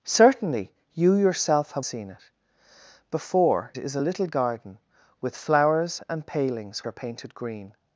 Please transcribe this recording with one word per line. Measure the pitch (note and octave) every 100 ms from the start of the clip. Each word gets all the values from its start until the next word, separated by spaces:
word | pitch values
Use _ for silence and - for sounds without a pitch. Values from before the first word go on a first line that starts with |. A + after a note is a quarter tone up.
Certainly | - - A#3 C4+ F#3+ A#2+ F#2 _ _
you | D#3+ F3
yourself | G3+ G3 F3 - D3+ C#3+
have | C#3+
seen | C3 A#2+ G2
it. | F#2 _ _ _ _ _ - - - _
Before | D#3 - F#3 E3+ F#2 A#2 B2+
is | C#3
a | C#3
little | D3 F#3 F#3
garden | C#3+ B2 A2+ G2+ G2 _ _ _ _
with | - -
flowers | - D3+ D3 D#3+ E3+ - -
and | E3 -
palings | D3+ C3+ A#2 G#2 - A#2+
are |
painted | - B2 A#2 G#2+
green. | - A#2+ A2 G2 _ _